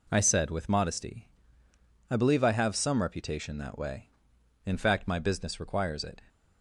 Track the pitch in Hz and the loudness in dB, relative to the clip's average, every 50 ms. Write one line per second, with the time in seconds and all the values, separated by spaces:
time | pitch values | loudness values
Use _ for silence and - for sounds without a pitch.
0 | _ - - 104 101 - - 90 80 - 82 80 - - 101 101 98 82 - - | _ 0 0 4 4 4 4 4 2 0 -2 -6 -2 2 2 2 2 2 -2 -6
1 | - - - 117 - _ _ _ _ _ _ - _ _ _ _ _ _ _ _ | -10 -10 -12 -14 -18 _ _ _ _ _ _ -20 _ _ _ _ _ _ _ _
2 | _ _ 127 110 120 135 147 139 127 120 110 117 113 110 95 - - 143 143 120 | _ _ 0 2 4 4 6 6 4 4 4 4 2 2 0 0 0 0 2 2
3 | - 95 - 85 - - 76 76 - - 73 73 73 67 - - 76 71 67 - | 0 0 -2 -6 -6 -4 -6 -4 -4 -6 -8 -8 -8 -8 -8 -6 -6 -6 -6 -8
4 | - _ _ _ _ _ _ _ _ _ _ _ _ 98 92 - - 107 101 92 | -12 _ _ _ _ _ _ _ _ _ _ _ _ -4 -4 0 2 2 2 2
5 | - - 90 85 78 98 92 80 - 85 - - 82 - - 98 98 85 76 71 | 0 -2 -2 0 0 -2 -2 -2 -4 -8 -8 -8 -10 -4 -2 -2 -2 -2 -4 -6
6 | 73 76 - - - _ _ _ _ _ _ _ | -8 -12 -12 -16 -20 _ _ _ _ _ _ _